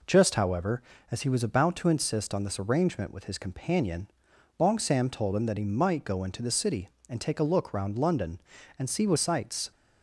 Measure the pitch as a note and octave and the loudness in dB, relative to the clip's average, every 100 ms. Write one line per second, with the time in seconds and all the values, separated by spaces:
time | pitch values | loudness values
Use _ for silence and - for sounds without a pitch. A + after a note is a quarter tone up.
0 | - F3+ F#3 - F#2+ F2 F#2+ A#2+ - - | 6 6 6 4 2 0 -2 -4 -6 -20
1 | _ A#2 C3+ B2+ A#2 B2+ E3 - F3 D#3 | _ -4 0 2 2 4 2 2 2 2
2 | - A2 - G2+ G2+ - G2 C#3 F3+ - | 0 -2 -2 -4 -4 -4 0 2 2 0
3 | G2 G2 - G2 G2+ - - F3+ G#2+ E2+ | -8 -8 -10 -8 -8 -8 -2 0 0 -4
4 | G2 _ _ _ _ - E3+ A3 - C3+ | -8 _ _ _ _ 0 0 2 0 2
5 | B2+ - G#2 G#2 A2+ G#2 G2+ G#2 F#3 D#3+ | 0 0 0 0 0 -2 -2 0 0 0
6 | - F#2 F#2+ - A#2+ - G#3+ B2 F2+ _ | -2 -4 -4 -6 -4 -2 -2 -4 -8 _
7 | - A#2+ - - D3+ F3+ - G2+ G2 G#2+ | -10 -6 -4 0 2 0 0 -4 -2 0
8 | D#3 D3+ E2+ F2 _ - - - B2+ - | 0 0 -2 -6 _ -20 -20 -8 -6 -2
9 | G#3+ D#3+ - D#3+ - - - _ _ _ | 2 2 2 -2 -4 -8 -10 _ _ _